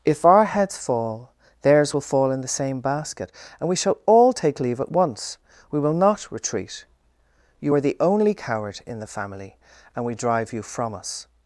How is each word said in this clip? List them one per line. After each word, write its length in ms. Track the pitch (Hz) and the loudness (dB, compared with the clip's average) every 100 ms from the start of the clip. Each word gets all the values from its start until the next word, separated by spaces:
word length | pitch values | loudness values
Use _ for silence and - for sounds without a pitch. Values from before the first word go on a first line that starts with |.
If 220 | - 147 | 0 4
our 200 | 170 196 | 6 6
heads 320 | 214 208 196 - | 6 0 -2 -4
fall, 540 | - 120 113 110 123 _ _ _ | -4 -2 -2 -6 -14 _ _ _
theirs 340 | 135 147 143 | 4 4 4
will 80 | 147 | -2
fall 300 | - 135 135 | 0 0 2
in 100 | 131 | -2
the 160 | 127 - | -6 -6
same 220 | 135 131 | -4 -4
basket, 540 | 135 143 151 - 92 - - - | -4 -4 -6 -12 -12 -14 -20 -8
and 100 | 160 | -4
we 60 | |
shall 220 | 185 196 - | -2 0 0
all 280 | - 226 247 | 4 6 6
take 280 | - 151 139 | 4 -2 0
leave 180 | 123 120 | -4 -2
at 140 | - | -2
once! 460 | 170 175 107 - - _ _ _ | 0 0 -2 -12 -14 _ _ _
We 80 | 147 | -2
will 120 | 147 | 0
not 380 | 160 196 208 - | 2 2 2 -8
retreat! 540 | 113 - 107 90 - - _ _ _ _ _ _ _ | -10 -6 -6 -8 -14 -18 _ _ _ _ _ _ _
You 160 | 147 | 0
are 80 | 147 | 2
the 160 | 139 - | 0 0
only 360 | 165 208 214 | 0 2 0
coward 460 | 202 - 110 104 - | -2 -6 -6 -6 -12
in 160 | - 117 | -12 -12
the 60 | 107 | -10
family, 500 | - 98 98 95 _ _ - - | -10 -10 -12 -16 _ _ -20 -14
and 100 | - | -8
we 100 | 120 | -6
drive 380 | 113 120 113 110 | -4 -2 0 -2
you 80 | 113 | -8
from 320 | - - 117 | -10 -8 -8
us!" 340 | 101 - - - _ | -8 -12 -14 -16 _